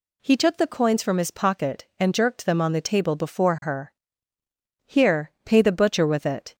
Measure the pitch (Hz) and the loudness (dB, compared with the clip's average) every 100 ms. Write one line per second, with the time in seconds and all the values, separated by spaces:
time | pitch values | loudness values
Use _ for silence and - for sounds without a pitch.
0 | _ _ - 262 330 - 320 - 233 220 | _ _ -2 2 2 0 -4 0 0 0
1 | - 185 170 - 196 190 139 117 - _ | -2 -2 -4 -2 -4 -2 -6 -6 -18 _
2 | 190 185 240 - - 170 160 160 - 208 | -2 0 -2 -2 -2 0 0 -2 -2 -2
3 | 180 151 160 - 180 160 160 139 143 _ | -2 -4 -6 -2 0 0 -6 -8 -12 _
4 | _ _ _ _ _ _ _ _ _ 277 | _ _ _ _ _ _ _ _ _ 2
5 | 247 156 156 _ - 220 214 175 208 - | 2 2 -6 _ 2 4 4 2 0 2
6 | 156 147 156 139 - | 0 0 -2 -6 -10